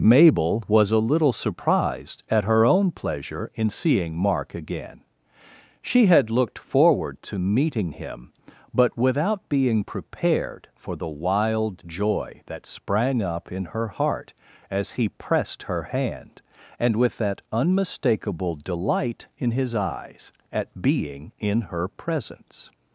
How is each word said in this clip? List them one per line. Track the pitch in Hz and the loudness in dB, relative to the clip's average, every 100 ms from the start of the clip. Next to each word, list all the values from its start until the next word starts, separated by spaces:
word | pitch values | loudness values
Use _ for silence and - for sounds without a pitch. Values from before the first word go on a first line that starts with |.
Mabel | 95 123 165 87 80 107 107 | 8 8 8 6 0 0 2
was | 107 101 | 4 4
a | 110 | 2
little | 110 160 151 | 2 2 2
surprised | - 113 90 - 185 92 64 71 - _ | 0 -6 -2 0 0 0 -4 -12 -18 _
at | 110 | 0
her | 98 113 | 4 4
own | 117 180 196 | 4 4 0
pleasure | - 90 76 - 78 107 | -2 -6 -4 -6 -8 -8
in | - 110 | -2 -2
seeing | - 170 113 85 80 | 0 2 2 0 0
Mark | 101 80 69 | 0 0 -4
again. | 85 78 80 67 - _ _ _ _ - - _ _ | -10 -8 -8 -8 -16 _ _ _ _ -20 -20 _ _
She | - 247 202 | 0 4 6
had | 165 113 | 6 4
looked | 117 123 - | 0 0 -4
forward | - 131 165 110 78 69 | -2 4 4 4 -2 -8
to | - 101 | -8 -2
meeting | 92 110 151 117 87 | 0 2 0 0 -4
him, | - 71 60 62 _ - - _ | -4 -10 -10 -16 _ -20 -20 _
but | - 123 - | 2 2 2
without | 127 127 180 208 _ | 0 0 -2 -4 _
being | 139 127 110 | 0 2 0
prepared | - 104 - - 175 131 65 55 - _ | -2 -8 -10 -4 0 0 -2 -10 -20 _
for | - | -8
the | 82 85 | -6 -6
wild | 73 87 101 110 110 110 90 | -4 0 0 0 0 -2 -4
joy | 82 82 104 92 62 - | -12 -2 0 0 -4 -12
that | - 80 - | -12 -12 -12
sprang | - - 104 123 127 | -16 -2 0 2 0
up | 95 85 - | -2 -4 -6
in | 92 | -6
her | 92 113 113 | -4 -4 -6
heart | - 147 107 - _ _ - _ | -2 -2 -2 -8 _ _ -20 _
as | 98 98 | -4 -4
he | - 110 | -2 -4
pressed | _ - 165 104 - | _ -2 0 0 -8
her | - 87 | -4 -4
hand, | 80 - 131 67 62 - _ _ - - | -2 -4 -4 -6 -14 -20 _ _ -20 -2
and | 117 | 0
with | 110 120 - | 2 0 0
that | 104 98 _ | -4 -4 _
unmistakable | 113 160 190 190 - 127 110 - 85 90 | -2 0 0 -2 -2 0 0 -2 -4 -4
delight | 78 78 87 98 185 127 - - _ | -4 -6 -4 -2 -2 -2 -6 -16 _
in | 123 | -2
his | 120 127 | -2 -2
eyes | 113 92 62 - - - _ _ | -2 -2 -6 -12 -20 -20 _ _
at | 117 101 - | -6 -6 -4
being | 113 156 76 69 85 _ | -2 0 -4 -10 -14 _
in | 104 107 | -2 0
her | 98 87 90 | -2 -4 -6
presence. | - - 160 - - _ - - _ _ | -6 -6 -6 -6 -16 _ -20 -20 _ _